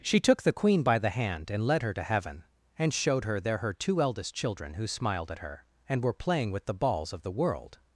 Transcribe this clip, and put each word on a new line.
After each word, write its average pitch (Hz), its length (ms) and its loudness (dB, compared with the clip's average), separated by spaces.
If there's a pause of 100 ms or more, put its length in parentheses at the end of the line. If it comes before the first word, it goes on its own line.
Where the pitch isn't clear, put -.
She - 180 4
took - 220 6
the 170 120 4
Queen 202 300 2
by 117 160 4
the 101 120 0
hand 92 400 -4
and 107 140 0
led 151 180 2
her 110 100 -2
to 90 100 -6
heaven, 82 400 -2 (340)
and 156 160 0
showed 131 320 0
her 107 140 -2
there 110 200 -2
her 110 140 -2
two 180 280 0
eldest 120 320 -2
children, 80 400 -4
who 107 140 -4
smiled 95 440 -2
at 80 80 -8
her, 71 260 -12 (220)
and 127 160 0
were 120 100 2
playing 143 380 0
with 98 140 -4
the - 80 -2
balls 92 400 0
of 87 80 -10
the 92 100 -6
world. 95 480 -4 (160)